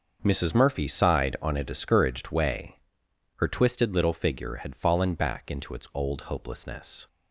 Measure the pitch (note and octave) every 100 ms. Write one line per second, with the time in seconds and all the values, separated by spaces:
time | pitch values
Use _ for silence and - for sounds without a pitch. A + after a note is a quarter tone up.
0 | _ _ G2 F#2 E2+ A2 C#3 - C#2 -
1 | F#2 D#2 C2+ - D#2 D2 C#2 D2 - A2
2 | C#2 B1 - D#2+ D2+ G2 - _ _ _
3 | _ _ _ _ E2 - B2 - A#2 F#2
4 | E2 E2 E2 C2 A#1 A#1 - - E2+ F2
5 | F#2 E2+ D2 G#1+ - C#2 - B1+ - C#2
6 | C#2 C#2+ - C#2 - B1 - - - -
7 | - _ _